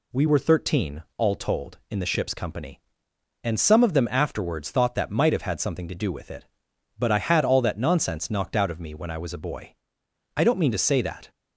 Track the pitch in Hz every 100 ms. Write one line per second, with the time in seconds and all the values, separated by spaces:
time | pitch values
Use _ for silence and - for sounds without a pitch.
0 | _ 127 151 147 - 160 - 143 78 73
1 | - - 107 98 - 82 69 - _ 104
2 | 92 - - - 87 82 69 - _ _
3 | _ _ _ _ 120 110 - 226 233 147
4 | 120 127 147 - 87 80 73 - 123 -
5 | 78 110 156 101 - 85 104 85 87 92
6 | 104 69 - - _ _ _ _ _ -
7 | 117 104 - 165 127 131 117 90 131 175
8 | - 80 - 104 95 110 98 82 80 76
9 | 85 80 82 82 85 69 - _ _ _
10 | _ _ _ - 175 202 151 107 - 139
11 | 87 - - _ _